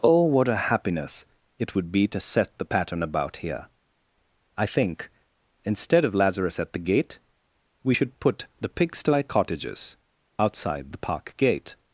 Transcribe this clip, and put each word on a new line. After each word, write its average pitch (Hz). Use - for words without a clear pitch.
Oh 165
what 135
a 117
happiness 90
it -
would 87
be 98
to 101
set -
the -
pattern 87
about 76
here! 76
I 107
think 101
instead 147
of 101
Lazarus 95
at 85
the 87
gate, 92
we 131
should 127
put -
the 104
pigsty 151
cottages 73
outside 76
the -
park -
gate." 120